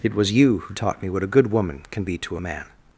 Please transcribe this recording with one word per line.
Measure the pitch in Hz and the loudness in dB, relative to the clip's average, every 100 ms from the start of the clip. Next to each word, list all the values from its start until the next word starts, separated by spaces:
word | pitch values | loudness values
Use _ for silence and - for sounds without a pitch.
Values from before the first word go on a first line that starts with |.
It | 110 | 0
was | 98 98 | 0 2
you | 113 139 98 | 4 4 4
who | - | -4
taught | 98 104 - | -4 -4 -4
me | 95 | -4
what | 95 | -4
a | 95 | 2
good | 135 120 | 4 4
woman | 110 92 69 - | 2 0 -6 -10
can | - | -6
be | 95 85 | -6 -6
to | - | -6
a | 85 | -8
man. | 90 76 - - _ | -8 -10 -14 -20 _